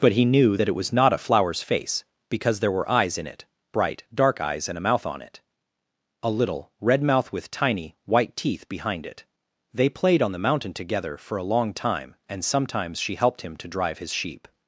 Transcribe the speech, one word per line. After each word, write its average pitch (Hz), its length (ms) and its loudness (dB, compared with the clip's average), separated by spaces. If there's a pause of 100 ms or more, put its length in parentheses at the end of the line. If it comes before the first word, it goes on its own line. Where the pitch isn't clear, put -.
But 120 120 6
he 120 120 4
knew 123 320 6
that 101 140 2
it 92 80 -2
was 92 160 -4
not 123 200 6
a 78 60 -2
flower's 98 420 2
face, - 440 -4 (240)
because 110 320 -2
there 107 100 2
were 92 180 -2
eyes 104 300 0
in 80 80 -8
it, - 180 -14 (280)
bright, 95 320 -2 (100)
dark 135 240 2
eyes 76 300 -4
and 87 100 -8
a - 20 -8
mouth 113 240 0
on 71 160 -6
it... - 200 -20 (800)
a 113 80 0
little, 107 480 -2
red 127 240 2
mouth 135 300 2
with 92 180 -8
tiny, 95 540 -2
white 113 320 2
teeth - 320 -4
behind 92 360 -6
it. - 200 -14 (480)
They 127 160 2
played 175 340 2
on 104 80 0
the 90 80 -8
mountain 107 340 -2
together 87 440 -4
for - 200 -8
a 92 120 -4
long 110 240 0
time 78 420 -4 (140)
and 98 160 -8
sometimes 107 520 -2
she - 200 -6
helped 123 240 0
him 82 160 -12
to - 100 -14
drive 87 320 -4
his 82 140 -10
sheep. - 340 -8 (220)